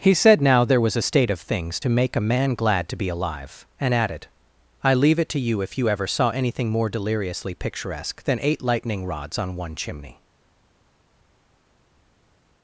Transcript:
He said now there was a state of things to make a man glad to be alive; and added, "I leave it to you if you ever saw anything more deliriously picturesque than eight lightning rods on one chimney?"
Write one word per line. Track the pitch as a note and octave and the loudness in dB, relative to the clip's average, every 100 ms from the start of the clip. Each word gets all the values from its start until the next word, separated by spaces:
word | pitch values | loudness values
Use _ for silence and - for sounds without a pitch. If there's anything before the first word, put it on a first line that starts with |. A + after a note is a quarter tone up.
He | F#3+ | 4
said | F#3+ A3 G#3 | 6 6 6
now | C#3 B2 | 6 4
there | A#2 B2+ | 6 4
was | A2+ A#2+ | 4 0
a | |
state | - C#3+ B2 | 0 2 2
of | F#2 | -2
things | - G2+ E2+ - | -4 -4 -4 -4
to | B2 | 0
make | A#2 B2+ - | 0 0 0
a | |
man | G#2+ B2 C3+ | 0 0 0
glad | B2 A2 F#2+ F2+ | 0 0 0 -2
to | F2+ | -4
be | F#2+ | -4
alive; | E2+ F2 D2+ C2+ - - _ | -4 -4 -6 -14 -18 -20 _
and | C3+ A#2+ | -2 0
added, | A2 D#2 - _ _ _ _ _ | -2 -6 -14 _ _ _ _ _
"I | C3+ | 2
leave | C3 D3 D#3+ | 4 4 4
it | D#3+ | 0
to | D3 | -2
you | A#2+ G#2+ | -2 -2
if | F#2+ - | -2 0
you | A#2 | 0
ever | G2+ F#2+ | 0 -2
saw | - A#2+ | 0 0
anything | B2 B2 - A2+ | 0 -2 -2 -2
more | A2+ A2 | 0 -2
deliriously | A2+ G2+ A2 F#2+ F2+ G2 - | -2 -2 -2 -4 -6 -8 -6
picturesque | A2+ - G2 E2 - - - | -6 -6 -8 -8 -10 -8 -4
than | B2 | -2
eight | C#3+ D#3 | -2 -2
lightning | B2 A#2+ A#2 G2+ F#2 | -2 -2 -2 -4 -4
rods | D2+ D2 - | -6 -6 -6
on | F#2 F2 | -6 -6
one | E2+ | -8
chimney?" | D#2+ - D#2 C#2 - _ _ _ _ _ _ _ _ _ _ _ _ _ _ _ _ _ _ _ _ _ _ _ _ | -8 -10 -10 -14 -20 _ _ _ _ _ _ _ _ _ _ _ _ _ _ _ _ _ _ _ _ _ _ _ _